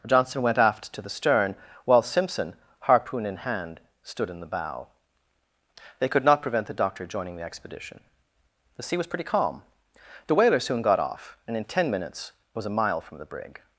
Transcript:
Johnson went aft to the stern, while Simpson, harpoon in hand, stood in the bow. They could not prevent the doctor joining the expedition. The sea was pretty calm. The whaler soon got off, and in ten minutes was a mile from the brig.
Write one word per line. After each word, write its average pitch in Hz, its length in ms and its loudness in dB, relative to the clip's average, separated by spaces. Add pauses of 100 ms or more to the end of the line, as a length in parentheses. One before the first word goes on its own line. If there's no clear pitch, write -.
Johnson 127 340 4
went 117 160 2
aft 110 360 4
to - 80 -10
the 101 100 -12
stern, 104 440 2 (300)
while 123 160 8
Simpson, 120 540 -2 (260)
harpoon 120 440 2
in 98 120 -4
hand, 90 420 -6 (240)
stood - 260 -6
in 87 100 -12
the 85 80 -12
bow. 78 400 -6 (1120)
They 131 100 0
could 131 160 0
not 147 160 6
prevent 113 240 -2
the - 80 -12
doctor 98 320 -4
joining 90 300 -8
the 85 80 -10
expedition. - 560 -14 (800)
The 127 40 -14
sea - 140 -4
was 175 100 -2
pretty 165 200 -6
calm. 95 360 0 (680)
The 156 60 2
whaler 190 260 6
soon 117 220 -2
got 98 180 4
off, - 360 -6 (100)
and 117 100 -6
in 110 100 -4
ten 175 240 0
minutes 90 420 -6 (220)
was 107 120 -6
a 104 100 -4
mile 101 260 0
from - 160 -18
the 76 80 -14
brig. - 340 -14 (180)